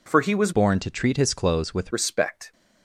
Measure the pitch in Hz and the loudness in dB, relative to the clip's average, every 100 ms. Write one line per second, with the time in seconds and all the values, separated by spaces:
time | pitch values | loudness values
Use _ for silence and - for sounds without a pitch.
0 | - 156 180 202 208 110 104 95 - - | 2 0 2 0 0 2 2 2 -2 -2
1 | 123 131 131 - 92 82 80 92 90 117 | -2 0 -2 0 0 0 -2 -6 -4 -6
2 | - - 80 - - _ _ _ | -4 -2 -2 -4 -20 _ _ _